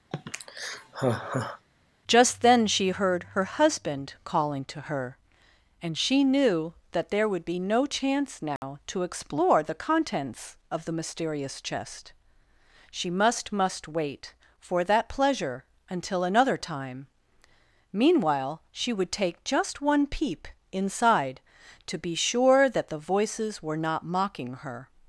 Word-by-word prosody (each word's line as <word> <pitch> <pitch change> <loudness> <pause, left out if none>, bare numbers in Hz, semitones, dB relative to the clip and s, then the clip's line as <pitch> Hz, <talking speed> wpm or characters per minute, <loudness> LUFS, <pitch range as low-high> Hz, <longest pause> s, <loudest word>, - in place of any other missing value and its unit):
Just 240 +1 +7
then 240 -2 +7
she 195 -1 +3
heard 185 -2 0
her 195 -2 0
husband 170 - 0
calling 150 -5 -1
to 150 0 -11
her, 135 -2 -6 0.6
and 165 -2 -5
she 270 - +4
knew 245 - +3 0.2
that 170 -2 -2
there 215 +1 +2
would 180 -5 -4
be 175 +1 -3
no 220 +9 +1
chance 275 - -2
now 140 -2 -7
to 185 -2 -3
explore 310 - +2
the 160 +1 -6
contents 315 - -2
of 165 - -5
the 165 - -6
mysterious 155 -4 -5
chest. - - -8 0.8
She 180 - -4
must 220 +6 +2
must 190 -4 -1
wait 150 -4 -6 0.3
for 180 -1 -1
that 215 +4 +3
pleasure 270 - 0 0.3
until 180 0 -3
another 240 +7 +4
time; 135 -4 -9 0.9
meanwhile 160 - +3
she 245 - -2
would 185 -4 -3
take 180 -4 -2
just 310 +2 -1
one 290 0 +4
peep 300 +1 -5 0.2
inside 190 - +2 0.4
to 185 - -6
be 170 0 -6
sure 260 - +6
that - - -2
the 155 - -7
voices 210 +5 -2
were 155 0 -4
not 160 0 -2
mocking 175 -8 -3
her. 130 -1 -12
185 Hz, 130 wpm, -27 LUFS, 155-240 Hz, 0.9 s, Just